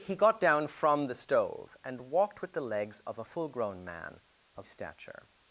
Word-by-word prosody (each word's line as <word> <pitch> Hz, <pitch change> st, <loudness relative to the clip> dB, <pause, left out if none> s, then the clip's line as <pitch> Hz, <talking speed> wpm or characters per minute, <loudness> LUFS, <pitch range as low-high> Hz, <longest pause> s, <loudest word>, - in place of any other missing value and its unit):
He 195 Hz, -, -4 dB
got 220 Hz, +4 st, +5 dB
down 150 Hz, 0 st, +5 dB
from 150 Hz, -1 st, +2 dB
the 125 Hz, -, -5 dB
stove 460 Hz, -, -1 dB
and 125 Hz, -1 st, -11 dB
walked 195 Hz, +7 st, +1 dB
with 185 Hz, 0 st, -9 dB
the -, -, -3 dB
legs 105 Hz, -3 st, -5 dB
of -, -, -10 dB
a 115 Hz, -, -9 dB
full 160 Hz, +7 st, -6 dB
grown 100 Hz, -8 st, -5 dB
man 85 Hz, -2 st, -12 dB, 0.3 s
of -, -, -15 dB
stature. -, -, -14 dB
145 Hz, 195 wpm, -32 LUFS, 115-190 Hz, 0.3 s, got